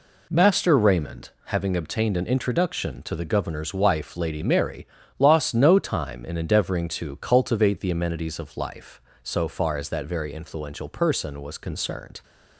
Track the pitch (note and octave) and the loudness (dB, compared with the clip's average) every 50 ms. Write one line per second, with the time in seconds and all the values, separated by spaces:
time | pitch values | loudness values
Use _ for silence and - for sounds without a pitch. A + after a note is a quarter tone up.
0 | _ _ _ _ _ _ - D#3 F3+ G#3 - - - F3+ D#3 B2 G#2 G#2 F#2+ E2+ | _ _ _ _ _ _ 2 6 6 6 4 4 4 4 4 6 6 6 6 4
1 | D2 B1+ B1+ A#1 - - _ _ _ - - G2 F2 G2 F#2 F2 D#2+ - - A2+ | 2 -2 -8 -12 -16 -18 _ _ _ -4 -2 -2 0 0 -2 -2 -2 -4 -2 -2
2 | A2+ A2 G2 G#2+ G2+ - B2 C3 - - A#2 D#3 F3+ - - - - D#2+ C#2 B1+ | 0 0 0 0 0 0 0 0 0 0 0 0 0 0 -2 -6 -6 -6 -6 -8
3 | - - F2+ D#2+ E2+ D#2 G#2+ G2+ F2 - D#2+ D2+ D#2 - - F#2+ G2+ G2+ E2 D#2 | -6 -6 -4 -4 -2 0 0 0 0 0 -4 -4 -6 -4 -2 2 2 2 2 2
4 | D2+ - - E2+ E2+ D#2+ D#2 D#2 D#2 A2+ E3 F#3 G2 - - - - _ _ _ | -4 -6 -4 -4 -2 -2 -2 -2 0 0 2 2 0 -2 -6 -12 -16 _ _ _
5 | - _ _ _ C3 C#3+ D#3 D#3+ - - - A2+ C3 D#3 F#3+ G3 - - - E2+ | -20 _ _ _ 4 6 6 4 2 0 2 4 6 6 6 4 2 0 -4 -4
6 | C#2+ C2+ A#1+ A#1+ A#1 C2+ E2+ E2 E2 D#2+ G#2+ G#2+ F#2 - F#2 E2+ E2+ E2 - - | -4 -6 -8 -10 -8 -6 -4 -4 2 4 4 4 4 2 0 -2 -2 -2 -4 -6
7 | F2 D2 C2+ - - - B2 B2+ B2+ - A#2+ G2 G#2+ G2+ G2+ - - F2+ E2+ E2+ | -6 -8 -8 -10 0 4 4 4 4 2 2 2 2 2 2 0 -2 -2 0 0
8 | F2 E2+ E2 D#2+ E2 D#2+ D#2 - D#2 - - E2+ C#2 - - - - - - - | 0 -2 -2 -2 -4 -6 -6 -8 -10 -10 -6 -6 -6 -6 -6 -12 -18 -20 -20 -20
9 | _ _ _ _ _ - - F#2+ E2 D#2 - - F2 D#2+ D2+ D2 D2 - - D#2 | _ _ _ _ _ -4 -2 -2 -2 -2 -2 -2 -2 0 0 -2 -4 -4 -4 -6
10 | D2 D#2+ F2 E2 D2+ D2+ - D#2+ D#2+ - - D#2+ D2 D2 D2+ - - E2 - - | -4 -4 -4 -4 -4 -6 -8 -10 -10 -8 -8 -8 -8 -8 -8 -10 -10 -12 -4 0
11 | E3+ E3+ - - - D2+ C#2+ C#2+ C#2+ D2 D2+ - - F#2 D#2 - - - - - | 0 2 2 0 -2 -6 -8 -8 -10 -10 -12 -8 -8 -6 -6 -4 -6 -6 -6 -10
12 | - - - - _ _ _ _ _ _ _ | -12 -14 -18 -20 _ _ _ _ _ _ _